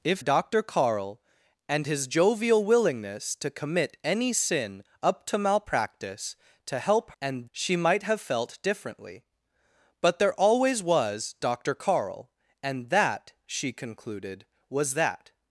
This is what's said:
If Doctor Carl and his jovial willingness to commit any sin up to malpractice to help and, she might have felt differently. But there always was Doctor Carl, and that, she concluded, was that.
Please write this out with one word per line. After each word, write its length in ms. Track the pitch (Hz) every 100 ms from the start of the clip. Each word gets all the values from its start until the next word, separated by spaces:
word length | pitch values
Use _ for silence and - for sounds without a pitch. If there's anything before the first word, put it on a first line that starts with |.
If 200 | 156 190
Doctor 440 | 139 143 - 220
Carl 580 | 220 175 127 107 98 107 _ _ _ _ -
and 180 | 147 147
his 220 | 143 131
jovial 560 | 160 190 226 233 220
willingness 720 | 202 233 202 120 101 104 - -
to 140 | 147
commit 460 | - 147 175 151 -
any 300 | 147 202 254
sin 500 | 220 - 156 107 98 - _
up 240 | 165 190 -
to 100 | 214
malpractice 1000 | 202 208 - 131 107 _ 101 98 - - _ _ -
to 140 | 127
help 320 | 185 214 - -
and, 300 | 139 131 120
she 240 | - -
might 280 | 175 170 202
have 180 | 202 220
felt 380 | - 120 120 -
differently. 640 | 190 202 123 - 101 92 _ _ _ _ _ _ _ _
But 200 | 170 170
there 140 | 202
always 480 | - 202 247 262 247
was 500 | 170 165 107 104 - -
Doctor 340 | 127 120 -
Carl, 560 | 135 - 165 98 92 - _ _ _
and 300 | 139 131 120
that, 420 | 185 165 104 - _
she 280 | _ - 139
concluded, 720 | - 123 110 - 104 98 95 - _ _
was 240 | 135 147
that. 380 | 135 151 92 _ _ _